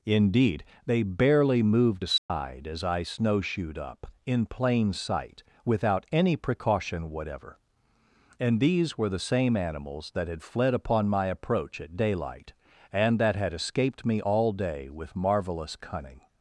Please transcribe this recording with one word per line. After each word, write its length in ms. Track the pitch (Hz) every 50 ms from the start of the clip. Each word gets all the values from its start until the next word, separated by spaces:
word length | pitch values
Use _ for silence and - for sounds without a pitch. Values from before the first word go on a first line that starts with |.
| _
Indeed, 580 | 110 107 107 104 98 92 123 135 110 78 - - - - - _
they 180 | - 120 117 110
barely 580 | 98 92 - 127 139 151 147 143 139 127 120
moved 440 | 113 107 107 117 123 117 101 92
aside 640 | 92 - - - _ - 87 78 69 65 65 65 71
as 160 | 80 80 80
I 200 | 95 90 87 87
snowshoed 720 | 87 - - - 110 110 104 101 92 - - 101 87 78 73
up, 300 | 78 71 65 62 _ - - - _ _
in 200 | 135 127 120 110
plain 480 | - - - 127 127 123 117 110 101
sight, 500 | 92 - - - 101 76 64 - - - _ _ _ _ _
without 420 | 120 113 104 - 107 98 95 - _
any 240 | - 156 185 185 160
precaution 760 | - - - 123 _ - 117 107 95 - - - 85 82 80
whatever. 480 | 76 78 78 78 71 67 - - - _ _ _ _ _ _ _ _ _ _ _ _ _ _ _ - _
And 220 | 123 120 117 107
these 360 | 131 156 185 175 170 151 -
were 120 | - 110 101
the 100 | 92 87
same 380 | - - 131 123 127 123 117
animals 560 | 104 90 82 78 73 71 71 71 76 - - _
that 140 | 95 87 85
had 140 | 85 78
fled 300 | - - - 117 123 131
upon 360 | 123 113 _ - 117 110 104 104
my 180 | 104 98 95
approach 540 | 95 90 - - - 120 98 73 - - -
at 160 | - 80 85
daylight, 560 | 92 110 107 101 87 73 65 60 - - - - _ _ _ _ _ - _
and 260 | - 98 107 117 117 107
that 160 | 113 110 98
had 180 | 101 101 87
escaped 520 | 85 82 - - _ - 127 135 - - -
me 160 | 120 110 107
all 340 | - 101 101 110 113 113
day 380 | 101 95 98 87 76 71 67 67
with 260 | 73 80 82 - -
marvelous 600 | 92 90 95 104 104 92 92 87 82 78 76 -
cunning. 440 | - - - - 90 69 67 67 67 _ _ _ _